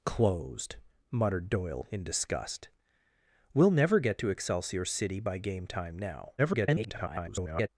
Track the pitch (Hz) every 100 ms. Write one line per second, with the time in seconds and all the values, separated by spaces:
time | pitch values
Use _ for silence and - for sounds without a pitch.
0 | - - 110 87 65 - - - - _
1 | _ 123 107 95 90 104 90 65 - 104
2 | 90 - - 76 52 - - _ _ _
3 | _ _ _ _ _ 131 190 165 160 214
4 | 117 101 107 92 - 90 - 92 90 -
5 | 101 95 110 92 101 92 90 95 85 85
6 | 98 69 50 - 151 190 98 - - -
7 | 87 90 85 95 85 80 -